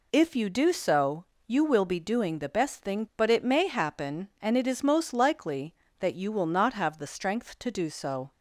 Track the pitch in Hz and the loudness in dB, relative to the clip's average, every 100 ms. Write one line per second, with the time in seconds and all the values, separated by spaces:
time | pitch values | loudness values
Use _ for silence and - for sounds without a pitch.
0 | _ 277 320 247 208 190 330 339 - 147 | _ 4 4 2 -2 2 2 2 2 4
1 | 139 156 - _ - 247 311 233 185 180 | 4 -2 -12 _ -2 2 4 4 2 -2
2 | 165 240 190 156 143 214 277 - 202 202 | 0 0 0 -2 -2 0 -2 -4 -6 -6
3 | 220 - 220 233 247 277 370 247 156 - | -6 -2 2 2 4 2 2 -2 -4 -4
4 | 143 151 196 _ 214 247 254 254 285 311 | -6 -6 -8 _ 0 0 0 -2 0 0
5 | - 240 269 320 165 139 151 _ _ _ | 0 0 0 0 -6 -6 -8 _ _ _
6 | 185 156 196 214 165 180 226 220 160 156 | -4 -2 -4 -2 0 2 0 0 -4 -4
7 | 143 - 190 220 - - 247 202 160 - | -12 -6 -4 -4 -8 -10 -8 -4 -6 -4
8 | 147 135 135 _ | -6 -6 -8 _